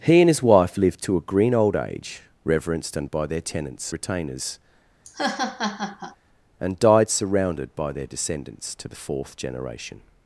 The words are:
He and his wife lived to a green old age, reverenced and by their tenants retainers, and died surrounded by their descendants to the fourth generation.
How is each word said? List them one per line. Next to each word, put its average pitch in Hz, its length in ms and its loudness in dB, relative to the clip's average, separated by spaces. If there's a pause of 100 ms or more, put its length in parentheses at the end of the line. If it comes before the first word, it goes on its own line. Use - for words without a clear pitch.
He 165 160 8
and 175 80 8
his 160 140 4
wife 101 360 6
lived 95 260 2
to 95 140 0
a 80 40 0
green 104 320 2
old 107 220 2
age, 50 480 -8 (200)
reverenced 80 540 -2
and 71 120 -4
by 76 160 -4
their 80 160 -6
tenants 71 500 -8
retainers, 80 680 -8 (2000)
and 92 200 -4
died 110 280 6
surrounded 92 680 -2
by 73 160 -4
their 69 160 -8
descendants 65 680 -10
to - 120 -16
the - 140 -16
fourth 67 340 -8
generation. 64 680 -10 (240)